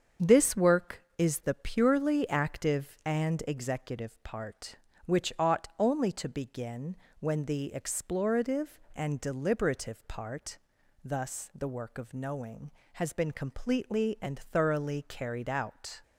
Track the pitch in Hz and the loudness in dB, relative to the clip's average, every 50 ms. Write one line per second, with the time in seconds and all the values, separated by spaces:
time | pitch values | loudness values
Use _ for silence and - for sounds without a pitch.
0 | _ _ _ _ 180 165 233 285 294 - - 202 180 175 175 180 - _ - - | _ _ _ _ 8 10 10 10 10 4 2 6 6 8 6 6 2 _ -18 -18
1 | _ _ _ - 170 165 151 - _ - 139 - - - - 226 233 254 277 277 | _ _ _ 2 2 2 2 0 _ -2 -2 -2 -4 -2 2 4 4 6 4 4
2 | 277 294 294 294 277 - - 147 147 151 - - - 156 147 139 139 - - _ | 2 2 2 0 0 0 0 0 0 0 -4 -2 0 0 0 0 -2 -6 -16 _
3 | _ 156 156 156 156 160 165 156 - - 147 131 120 131 127 127 _ - 127 117 | _ -2 0 0 2 0 0 -2 -2 -4 -6 -4 -2 -4 -4 -4 _ -8 -8 -6
4 | 113 110 - _ _ - - 110 110 107 - _ - - - - _ _ _ - | -6 -10 -10 _ _ -12 -10 -10 -10 -10 -12 _ -16 -18 -18 -20 _ _ _ -16
5 | - - 180 175 - - - - 160 165 165 - - - - - 208 233 285 311 | -2 2 2 2 2 -2 -2 2 2 4 2 2 -2 -12 -2 2 2 2 4 2
6 | 262 196 - - - 139 123 143 131 - - - 123 117 117 120 135 165 185 - | 0 0 -2 -4 -8 -6 -4 -6 -6 -6 -6 -8 -6 -6 -6 -8 -8 -8 -10 -10
7 | - _ _ - - 156 156 151 143 143 147 139 139 - - 135 _ - - - | -16 _ _ -4 -2 0 0 0 0 0 -2 -2 -2 -4 -6 -8 _ -4 -6 -6
8 | - - 180 185 196 214 226 233 240 254 262 285 302 - - - - - - - | -4 -4 -2 0 0 2 2 2 2 0 -2 -2 -2 -6 -10 -20 -20 -16 -8 -4
9 | 156 151 147 131 - 139 131 131 139 180 233 - 208 160 131 - - 120 110 - | -2 -2 -2 -2 -2 -4 -4 -2 0 0 0 2 2 0 0 -2 -6 -12 -12 -14
10 | _ - - - 113 110 127 151 _ - - _ _ _ _ _ _ _ _ _ | _ -12 -10 -8 -8 -8 -10 -10 _ -14 -16 _ _ _ _ _ _ _ _ _
11 | - 131 139 135 127 - - - - - _ 147 143 139 127 123 117 113 _ 139 | -8 -4 -4 -4 -4 -6 -8 -12 -12 -14 _ -8 -6 -6 -4 -6 -8 -8 _ -12
12 | 120 117 - 131 131 139 147 139 123 113 110 - 139 151 - _ _ _ - - | -10 -8 -8 -6 -6 -6 -6 -6 -8 -10 -12 -14 -16 -16 -18 _ _ _ -6 -4
13 | 175 156 - - 165 156 - - 139 135 - - - 240 254 254 - - 208 220 | -4 -4 0 -2 -2 -2 -2 -4 -6 -6 -6 -4 0 0 0 0 0 -2 0 0
14 | 220 220 - - - 139 139 - - - - 170 156 156 151 147 147 147 143 147 | 0 0 -2 -4 -6 -8 -8 -8 -12 0 2 4 4 4 2 2 0 -2 -4 -4
15 | 143 _ - - 131 120 120 120 120 127 135 139 120 107 - _ - - - - | -6 _ -8 -6 -6 -4 -4 -4 -4 -2 -2 -2 -2 -4 -8 _ -14 -14 -14 -14
16 | - _ _ | -18 _ _